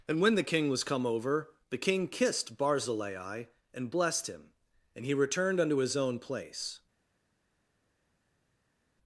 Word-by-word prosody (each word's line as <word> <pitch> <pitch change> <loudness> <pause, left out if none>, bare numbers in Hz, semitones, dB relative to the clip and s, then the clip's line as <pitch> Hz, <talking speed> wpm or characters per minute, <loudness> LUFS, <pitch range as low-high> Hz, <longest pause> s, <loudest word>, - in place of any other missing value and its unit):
And 155 +2 0
when 220 +2 +7
the 185 - +3
king 160 -3 +2
was 130 -2 +1
come 135 -3 -1
over, 135 +7 0 0.2
the - - -4
king 190 -2 +1
kissed 245 - 0
Barzillai, 110 -7 -2 0.3
and 125 -1 -6
blessed 165 -1 +1
him; 75 0 -14 0.5
and 115 - -11
he 140 - 0
returned 180 +7 +2
unto 155 -4 +3
his 130 0 +1
own 130 -3 0
place. 120 - -7
140 Hz, 140 wpm, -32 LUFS, 120-165 Hz, 0.5 s, when